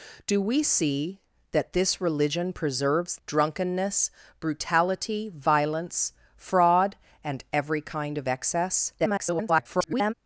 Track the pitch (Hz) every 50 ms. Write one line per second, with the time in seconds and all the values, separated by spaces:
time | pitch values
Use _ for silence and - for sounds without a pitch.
0 | - - - - _ - 202 202 196 208 254 294 294 - - - 165 147 139 139
1 | 147 175 196 _ _ _ _ _ _ _ - 156 - _ - 180 185 185 - -
2 | 185 170 156 147 147 147 147 170 175 185 180 - 170 147 131 120 139 139 147 170
3 | 175 - - - _ - 147 151 151 156 147 - 185 180 180 185 190 202 - -
4 | - - _ - - - _ _ - 160 147 - - - 175 165 170 185 190 -
5 | - - 214 214 220 214 175 147 135 165 151 147 147 151 156 160 175 - - -
6 | - - _ _ _ _ _ _ - - - 185 175 175 175 180 190 202 - _
7 | _ _ _ _ - 151 135 127 - _ - 147 139 147 156 151 151 - - 151
8 | 147 147 151 147 131 131 127 127 - - - 170 175 185 - - - - _ _
9 | 170 220 202 - - - 170 165 156 - 165 156 - - - 180 - - - 254
10 | 202 214 226 _ _